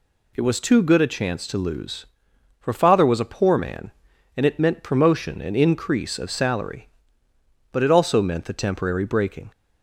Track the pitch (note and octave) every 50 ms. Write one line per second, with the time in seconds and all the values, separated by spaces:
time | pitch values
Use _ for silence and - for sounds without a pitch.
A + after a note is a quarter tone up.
0 | _ _ _ _ _ _ _ - A#2+ B2 B2 - - - A#3+ A#3 F#3+ D3 E3 E3
1 | D#3 B2 - - A#2 F2+ F2 E2+ - - - G2+ F#2 F2 D#2 B1 G1+ - - -
2 | - _ _ _ _ _ _ _ _ _ _ _ _ - A#2 - - E3+ F#3+ F#3
3 | E3 B2+ A#2 A2 A2+ - - - G3 F#3+ F3 B2 - B1 G1+ G1+ - - _ _
4 | _ _ _ _ _ _ _ - C3 D3 - - D#3 E3 E3 - - - C#3+ B2+
5 | D3+ E3 D#3+ - - - - - C2+ E2+ G2+ A#2+ D3 E3 D#3+ - - - D3+ A2
6 | - - - - - - - - C3+ B2+ B2 G#2 - - - - - _ _ _
7 | _ _ _ _ _ _ _ _ _ _ _ _ _ _ - C3 B2+ C#3 D#3+ F3
8 | E3 - - A2+ G2 F2+ E2+ E2+ - - G2 - - G2+ F#2 - F#2+ F#2 F2+ F#2
9 | G2 G#2+ A#2 A2 G2+ F#2+ - - - A2 _ _ _ _ _ _